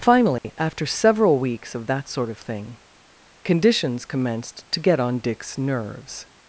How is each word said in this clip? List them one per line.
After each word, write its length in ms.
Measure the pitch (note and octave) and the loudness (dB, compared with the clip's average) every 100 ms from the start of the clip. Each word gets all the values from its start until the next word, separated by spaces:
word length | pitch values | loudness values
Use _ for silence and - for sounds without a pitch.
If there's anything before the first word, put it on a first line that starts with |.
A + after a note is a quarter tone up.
Finally, 500 | - B3 A3 B2 - - | 6 6 4 0 -6 -4
after 260 | D#3+ - | -4 -4
several 540 | D3 - A3 G#3+ G#3 C#3 | -6 2 2 4 4 4
weeks 380 | C3 A#2 - | 2 -4 -8
of 100 | A#2+ | -10
that 240 | A2+ C3+ C#3 | -4 -4 -4
sort 220 | - A#2 | -6 -6
of 80 | G#2+ | -6
thing, 400 | - G#2+ A2 A#2+ _ _ _ _ _ _ | -8 -8 -10 -16 _ _ _ _ _ _
conditions 640 | - E3+ G#3 A3+ C#3+ A#2+ - | 0 4 4 2 -2 -4 -4
commenced 580 | C#3 B2 A2+ A#2 - - | -4 -2 -4 -8 -16 -8
to 80 | - | 0
get 180 | E3 D3+ | 2 2
on 220 | B2 B2 | 2 0
Dick's 380 | A#2+ A2 - - | -2 -4 -8 -4
nerves. 680 | C3+ C3 G#2 A#2+ C3+ - - _ | -2 -2 -6 -12 -16 -18 -18 _